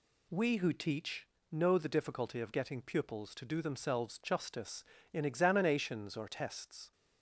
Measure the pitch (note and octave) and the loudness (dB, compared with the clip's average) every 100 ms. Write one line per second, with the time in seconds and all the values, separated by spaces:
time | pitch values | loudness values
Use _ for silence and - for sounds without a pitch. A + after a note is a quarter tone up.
0 | _ _ _ E3+ A#3+ A3+ F3 - E3 D3 | _ _ _ 0 2 4 2 2 -2 -2
1 | - - - _ _ D#3 F3 F#3 D3+ D#3 | -4 -10 -12 _ _ 2 6 6 4 0
2 | C#3+ C3+ A#2 B2 A2 C#3 B2+ C3 - E3+ | 0 -4 -4 -2 -2 -2 -2 -8 -2 -2
3 | - A2 G#2 - A#2 D#3+ D3+ C3 - B2 | -2 -6 -8 -12 -6 -4 -2 -4 0 0
4 | A#2 - - F3+ - B2 G#2+ - - - | -2 -8 -2 -2 -2 -8 -8 -12 -14 -20
5 | _ E3+ C#3+ B2 F3 G3 F3+ D3 - A2+ | _ -2 -2 4 6 6 4 4 0 -6
6 | G2+ A#2 G#2 - C#3 - - - - _ | -6 -8 -8 -6 -6 -6 -14 -16 -18 _
7 | _ _ | _ _